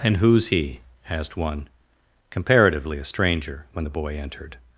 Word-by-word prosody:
"And 105 -3 +3
who's 115 +2 +5
he?" 70 - -1 0.3
asked 80 +2 -5
one, 75 -3 -5 0.6
comparatively 90 - +4
a 70 - -10
stranger, 75 -5 -2
when 85 - -6
the 75 - -5
boy 75 0 -6
entered. 70 -3 -12
80 Hz, 150 wpm, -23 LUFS, 75-95 Hz, 0.6 s, who's